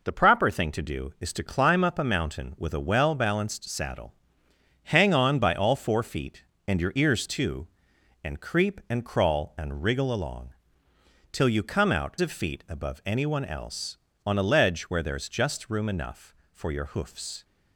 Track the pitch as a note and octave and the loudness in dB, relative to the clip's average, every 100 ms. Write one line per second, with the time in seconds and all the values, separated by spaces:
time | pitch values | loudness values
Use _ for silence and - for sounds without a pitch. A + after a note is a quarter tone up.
0 | - - F#3 A#3 C3+ - D#2+ D2+ D2+ C2+ | -6 6 6 8 4 2 -2 -2 -6 -6
1 | C2+ - - - - - C#3+ F3+ F3+ F3 | -8 -8 -8 -8 -6 2 4 4 2 0
2 | C3+ F#2 D#2+ - C2 D2 D#2+ D#2 C#2+ A2+ | 0 0 0 -6 -10 -6 -4 -2 0 2
3 | D3+ D3 A2 G#2 G#2 - - - C#2 B1 | 2 2 0 0 -4 -8 -10 -6 -6 -8
4 | A1 _ _ _ _ _ _ _ - D#3 | -14 _ _ _ _ _ _ _ 0 4
5 | G3+ D3 B2+ C#3+ G2+ E2+ G2+ C3+ - A2 | 6 6 4 4 2 2 2 2 0 -2
6 | A2+ E2 C2+ - _ _ - F#2 F2+ C3+ | -2 -8 -8 -12 _ _ -2 0 0 2
7 | D3+ A2+ - - A2+ C2 F2 _ _ _ | 2 2 -2 -2 -2 -2 -10 _ _ _
8 | _ _ D2+ C#2+ - E3+ G3+ G3 - A#2+ | _ _ -10 -8 -2 2 2 -2 -6 -4
9 | A#2 B2 F2+ D2 D2+ - D2 C#2+ F2+ B2+ | -2 2 4 2 -4 -8 -8 -2 0 0
10 | C3+ A2+ D2 A#1+ B1 - _ _ _ _ | 0 -2 -4 -8 -14 -20 _ _ _ _
11 | _ _ _ - C3+ A2 - G3+ G3+ F2+ | _ _ _ 2 4 4 0 2 2 2
12 | C#2 - F3 - E2+ C#2 - D2+ C#2+ C2 | -2 -4 -4 -2 -6 -6 -10 -6 -6 -6
13 | F#2+ A#2 D3 D3 C#3 C#2+ A#1 - - - | -4 -2 0 -2 -4 -8 -8 -10 -10 -12
14 | _ _ G#2 G2+ G2 D3+ G#2+ E2 - F2 | _ _ 0 2 4 4 4 2 -2 -2
15 | D2+ C#2 - - C3+ - - G#2+ G#2+ F#2 | -2 -6 -6 -2 -2 -2 -6 -4 -2 -2
16 | B1 - - _ _ _ F2 C#2+ C#2+ - | -6 -10 -20 _ _ _ -4 -4 -4 -6
17 | - - - - _ _ _ | -8 -10 -12 -12 _ _ _